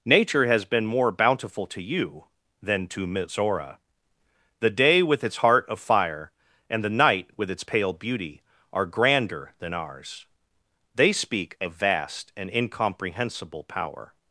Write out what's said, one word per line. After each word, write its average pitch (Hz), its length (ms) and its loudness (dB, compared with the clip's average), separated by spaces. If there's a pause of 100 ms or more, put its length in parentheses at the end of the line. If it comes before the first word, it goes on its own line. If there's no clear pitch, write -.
Nature 147 420 4
has 110 180 2
been 113 200 0
more 117 260 2
bountiful 110 560 0
to - 140 -12
you 151 440 -6 (360)
than 95 260 -2
to 95 180 -6
Mizora. 90 720 -4 (800)
The 113 100 2
day 143 340 4
with 151 200 0
its 113 140 -4
heart 120 320 4
of 117 120 -8
fire, 82 520 0 (380)
and 110 140 -2
the 107 60 -2
night 110 460 2
with 98 140 -2
its 92 140 -8
pale 98 320 0
beauty 92 500 -8 (300)
are 95 120 0
grander 104 760 0
than 87 140 -8
ours. 71 540 -10 (680)
They 170 180 6
speak - 480 -4
of 87 120 -4
vast 85 600 -2
and 95 160 -8
incomprehensible 98 1120 -4
power." - 500 -10 (180)